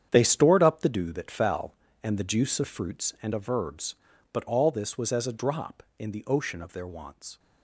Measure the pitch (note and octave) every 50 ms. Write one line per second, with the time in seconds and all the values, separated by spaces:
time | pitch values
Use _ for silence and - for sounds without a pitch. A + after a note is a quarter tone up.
0 | _ _ - B2 A#2 - - - D3+ D3+ F3+ F#3+ F3 D#3+ - - - D#3+ A#2 G2+
1 | F2 E2 E2 F2 - - - - A2+ G2+ E2 D#2 D#2 D2+ _ _ _ _ _ _
2 | - A2 G#2 G2 G2 F#2 G#2 A2 B2+ - - - C#3+ - - - G2 E2 - -
3 | - - - _ - G#2+ G#2 G#2+ G#2 - B2+ A#2+ F2+ D2 C#2 D2 - - - _
4 | _ _ _ _ _ _ - A#2 - - A#2 B2 D3 D#3+ C#3 A2 G#2 - - -
5 | A#2+ - B2+ A#2+ A#2 B2+ A#2 A2 A#2+ C3+ D3 D#3+ - - - - - _ _ _
6 | A2 G#2+ G2 G#2+ - - C3+ D3+ - - - E2+ E2 E2+ - F2+ F2+ F2+ E2+ E2
7 | D2 C#2+ C#2+ _ - - - _ _ _ _ _